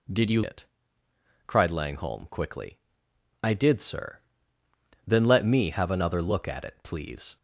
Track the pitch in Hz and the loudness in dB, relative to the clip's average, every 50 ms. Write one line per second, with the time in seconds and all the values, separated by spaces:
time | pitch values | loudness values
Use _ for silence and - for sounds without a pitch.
0 | _ - 98 107 113 104 113 113 - - - - - _ _ _ _ _ _ _ | _ -2 0 0 2 2 2 0 0 -2 -6 -14 -20 _ _ _ _ _ _ _
1 | _ _ _ _ _ _ _ _ _ - - 110 92 82 85 78 76 73 73 78 | _ _ _ _ _ _ _ _ _ 0 2 4 4 4 0 -2 -4 -4 -6 -6
2 | - 67 57 50 50 - - - 73 - - - 50 50 - _ _ _ _ _ | -8 -8 -8 -10 -12 -12 -6 -6 -6 -6 -6 -12 -12 -12 -14 _ _ _ _ _
3 | _ _ _ _ _ _ _ _ - 113 110 98 139 147 139 - - - - - | _ _ _ _ _ _ _ _ -2 -2 0 4 4 4 4 2 -2 -6 -6 -6
4 | - - - - _ _ _ _ _ _ _ _ _ _ _ _ _ _ _ _ | -10 -10 -14 -18 _ _ _ _ _ _ _ _ _ _ _ _ _ _ _ _
5 | _ - 110 113 113 117 123 - - 110 123 135 104 78 - - 92 87 95 90 | _ 2 2 4 6 6 6 6 6 4 2 4 2 0 0 -2 0 0 2 0
6 | 90 85 87 87 82 90 104 92 - - - - - - _ _ _ - - 78 | 0 0 0 0 0 0 -2 -2 -2 -6 -8 -8 -10 -12 _ _ _ -10 -8 -8
7 | 71 - 62 - - - - _ | -8 -10 -12 -10 -12 -12 -12 _